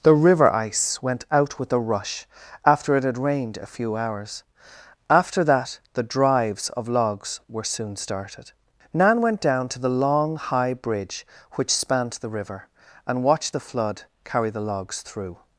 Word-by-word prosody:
The 155 - +9
river 165 +1 +7
ice 110 -1 0
went 125 -1 -3
out 145 -1 +2
with 130 - -6
a 125 - +3
rush 110 -4 -3 0.4
after 145 -1 +5
it 135 - +2
had 130 -2 -1
rained 135 -5 -2
a - - -12
few 115 -3 -5
hours; 110 -2 -6 0.7
after 180 +1 +5
that 135 -5 +2 0.2
the 125 - -1
"drives" 125 -4 +1
of 120 -2 -7
logs 115 -4 -1
were 110 -1 -8
soon 105 -3 -4
started. 95 0 -8 0.4
Nan 210 +7 +6
went 225 -3 +1
down 130 -5 +1
to 125 - -6
the 130 0 -1
long, 145 +5 +1
high 125 -3 -1
bridge 110 -6 -6 0.2
which - - -4
spanned 125 -3 +1
the 115 - -8
river 100 -3 -9 0.4
and 125 0 -2
watched 150 +3 +2
the 150 - -4
flood 110 -6 -5 0.2
carry 115 -2 -1
the 105 0 -7
logs 100 -3 -5
through. 95 -5 -11
125 Hz, 170 wpm, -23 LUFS, 110-140 Hz, 0.7 s, The